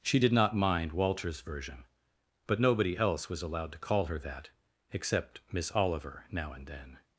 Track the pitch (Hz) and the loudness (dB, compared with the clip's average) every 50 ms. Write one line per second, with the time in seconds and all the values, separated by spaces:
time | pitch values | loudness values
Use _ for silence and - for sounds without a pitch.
0 | _ - - 135 123 120 117 117 107 104 113 101 98 95 90 82 82 78 80 87 | _ 2 4 4 6 6 6 6 4 4 4 2 2 4 2 2 0 -2 0 2
1 | 95 95 95 - - 87 80 - - 78 76 71 67 67 65 60 - _ _ _ | 2 2 2 0 -4 -6 -6 -6 -10 -10 -8 -8 -8 -10 -12 -14 -18 _ _ _
2 | _ _ _ _ _ _ _ _ _ - 104 104 123 127 120 107 101 90 87 90 | _ _ _ _ _ _ _ _ _ -2 0 4 4 4 4 4 2 0 2 2
3 | 113 101 85 - - - 92 80 87 80 80 82 80 78 - - - - 110 101 | 2 2 2 0 -4 -6 -6 -6 -6 -4 -4 -4 -6 -6 -10 -14 -2 2 2 2
4 | 90 78 82 73 - 71 65 69 71 - _ _ _ _ _ _ _ _ - 98 | 2 0 -2 -4 -4 -8 -10 -10 -14 -18 _ _ _ _ _ _ _ _ -8 -6
5 | - - - 87 - - _ - _ _ - 90 80 - - 110 98 92 82 76 | -2 0 0 0 0 -4 _ -20 _ _ -4 -4 -4 0 2 2 2 2 0 -2
6 | - 71 - - - - - 85 76 76 67 64 67 71 73 67 65 65 65 - | -6 -10 -14 -14 -14 -8 -6 -6 -6 -6 -10 -12 -12 -12 -12 -12 -14 -16 -20 -20
7 | _ _ _ | _ _ _